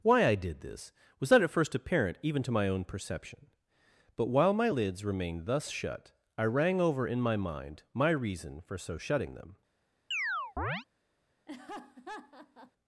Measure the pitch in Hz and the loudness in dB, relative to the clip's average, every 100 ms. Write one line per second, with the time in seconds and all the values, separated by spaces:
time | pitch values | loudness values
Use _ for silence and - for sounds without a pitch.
0 | 214 247 160 104 90 76 62 50 - _ | 6 6 6 4 0 -6 -10 -12 -16 _
1 | _ _ 135 254 170 - 151 131 - 175 | _ _ 6 6 6 2 0 -2 0 0
2 | 98 - 151 143 127 113 98 95 92 98 | 0 -2 -2 -2 0 2 2 0 -4 -10
3 | - 82 - - - _ _ _ _ _ | -8 -8 -8 -20 -20 _ _ _ _ _
4 | _ - 117 127 175 208 233 143 101 92 | _ -4 2 4 4 4 2 2 0 0
5 | 104 95 87 85 82 139 - - 85 58 | -2 0 -2 -4 -2 -2 -2 -6 -6 -8
6 | - _ _ - 110 131 170 185 170 135 | -14 _ _ -2 0 2 2 2 2 2
7 | 123 120 120 107 92 73 69 76 _ 113 | 0 0 2 0 -2 -4 -10 -14 _ 0
8 | 151 156 113 87 73 71 - 95 - 82 | 2 2 0 -4 -8 -12 -10 -10 -8 -10
9 | - 143 78 64 - 95 _ _ _ _ | -2 -2 -2 -8 -16 -20 _ _ _ _
10 | _ 1077 1077 - 906 740 508 165 - _ | _ -6 -4 -6 -8 -6 -4 -6 -10 _
11 | _ _ _ _ - 254 - 403 - - | _ _ _ _ -16 -16 -12 -14 -14 -18
12 | 339 415 - 262 - 254 262 _ | -14 -14 -14 -20 -20 -20 -20 _